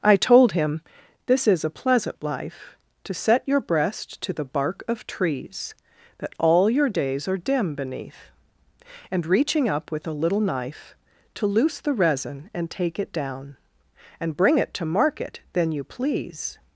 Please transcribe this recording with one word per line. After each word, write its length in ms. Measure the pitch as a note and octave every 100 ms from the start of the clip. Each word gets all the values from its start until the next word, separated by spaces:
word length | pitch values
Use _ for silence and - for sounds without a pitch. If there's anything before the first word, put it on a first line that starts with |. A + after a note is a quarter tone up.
I 120 | G#3
told 380 | G3+ - B3 B3
him 280 | E3 D3+ D#3 _ - - _ -
this 200 | B3+ A3+
is 160 | F3
a 60 | D#3+
pleasant 540 | - B3+ B3+ - -
life 520 | D3 C3+ D#3+ - - - _ _
To 100 | -
set 300 | F3+ - A#3+
your 140 | - C#4
breast 600 | - D#3+ E3 - - -
to 120 | -
the 120 | D#3
bark 380 | C#3+ C#3 C#3 - -
of 180 | A3+
trees 720 | - - F3+ C3+ - - - - _ _ - -
That 160 | - -
all 300 | E3 E3+ G3+
your 200 | B3+ C#4
days 380 | F3+ C3+ C#3 F#3+
are 100 | F#3+
dim 380 | F3+ C4+ F#3+
beneath, 540 | D3 C3 B2+ G#2+ - - _ _ _ _ _ - - -
And 140 | F#3
reaching 440 | D#3+ G3 C#4+ D#4 A#3+
up 220 | D3+ -
with 160 | D3+ E3+
a 40 |
little 300 | D3+ E3 G3+
knife, 540 | G#3 C3 B2 - - _ _ _ _
To 100 | -
loose 340 | G3+ G3+ D4+ -
the 140 | -
resin 560 | A#3+ E3+ C3+ B2+ C#3 D3+
and 160 | F3 E3+
take 300 | - F3 E3+
it 140 | F#3+
down 440 | E3 C3+ C3 C#3 C#3 _ _ _ _ - -
And 180 | E3 D3
bring 200 | G3 D4
it 160 | -
to 100 | -
market 560 | D#3 F3 D4 - - - _
then 180 | F3+ E3
you 120 | D3+
please. 760 | C#3 - C4+ G#3+ - D#3 - - _